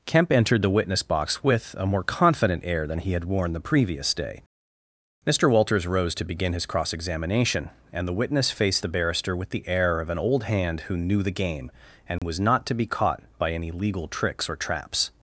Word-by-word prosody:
Kemp 165 +1 +4
entered 115 -2 +5
the 100 - +3
witness 95 -2 +2
box - - -1
with 130 -5 +2
a 95 - -3
more 95 -1 0
confident 150 - +3
air 85 -3 -2
than 80 +2 -4
he 90 +2 -3
had 85 -1 -3
worn 90 -2 -1
the 85 - -5
previous 85 - +2
day. - - -7 0.8
Mister 150 0 +5
Walters 110 - +4
rose 90 -2 0
to - - -4
begin 90 0 -3
his 85 -1 -2
cross - - -2
examination, 90 +7 -1 0.2
and 85 +1 -4
the 90 - -3
witness 125 +5 +1
faced 95 -3 +1
the - - -3
barrister 85 +1 -1
with 95 +3 -7
the - - -6
air 90 -2 +2
of 80 - -6
an 85 0 -3
old 130 +7 +1
hand 90 -7 -1
who 95 - -5
knew 95 +4 0
the 100 - -1
game, 85 -9 -4 0.4
and 85 0 -5
was 85 +2 -4
not 115 +4 +3
to 130 - -1
be 115 -1 0
caught - - -1 0.2
by 80 - 0
any 85 0 -5
legal 95 -3 -4
tricks - - -2
or - - -5
traps. - - -1
90 Hz, 210 wpm, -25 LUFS, 85-110 Hz, 0.8 s, entered